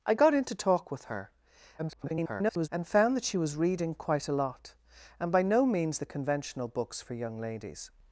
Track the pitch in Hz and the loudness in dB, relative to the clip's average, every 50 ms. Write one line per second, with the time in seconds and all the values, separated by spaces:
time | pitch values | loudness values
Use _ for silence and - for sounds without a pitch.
0 | _ - 220 220 294 311 294 277 262 - 220 - - 196 180 175 - - 139 127 | _ 0 4 6 6 6 6 4 0 -2 -6 -2 2 2 2 2 2 -6 -10 -10
1 | - - - 98 98 - _ _ _ _ _ - - - - - 160 156 - _ | -8 -8 -8 -8 -8 -10 _ _ _ _ _ -20 -20 -20 -8 -8 -8 -8 -6 _
2 | - 147 160 165 165 - 110 98 196 220 - 175 160 151 - - 170 - - 208 | -6 -4 -2 -2 -2 -4 -2 -2 -2 0 0 0 -4 -2 -2 -6 -4 2 4 4
3 | 214 240 269 254 - - - 180 165 151 147 151 165 180 185 175 170 165 160 - | 4 4 2 0 -2 -2 0 0 0 0 0 0 0 0 2 0 -2 -4 -4 -6
4 | - - 151 143 - - 143 139 139 131 123 - - - - _ _ _ - - | -2 0 0 0 0 -2 0 0 0 -2 -4 -10 -20 -20 -20 _ _ _ -20 -20
5 | - - - - 175 175 170 185 185 190 208 240 269 262 220 175 165 160 147 - | -20 -20 -8 -6 -4 2 2 2 4 4 4 4 4 4 2 2 0 0 -2 -4
6 | 147 - - 147 135 143 143 143 139 - - 131 123 113 _ 127 117 - - - | -6 -6 -6 -6 -2 -2 -2 -2 -2 -8 -6 -6 -6 -4 _ -4 -6 -4 -8 -14
7 | - - 123 117 120 113 113 113 113 113 113 110 104 95 73 - - - _ _ | -10 -10 -8 -6 -6 -6 -6 -6 -6 -6 -8 -8 -10 -12 -12 -12 -16 -18 _ _
8 | - _ | -20 _